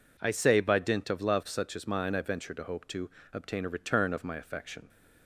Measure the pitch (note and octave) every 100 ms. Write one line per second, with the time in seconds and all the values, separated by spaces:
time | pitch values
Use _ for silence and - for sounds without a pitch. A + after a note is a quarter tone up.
0 | _ _ A#2 - C#3 G#2+ G2 G2+ F#2 G#2+
1 | - F#2 G2+ G2+ - - F#2+ F2 - G2
2 | F#2 G2 F2+ F2+ - - D#2+ F2 - F#2+
3 | F2+ - - G#2 - G2+ F2+ F2 - A#2
4 | F#2+ E2+ E2+ D#2+ - - - - - _
5 | _ _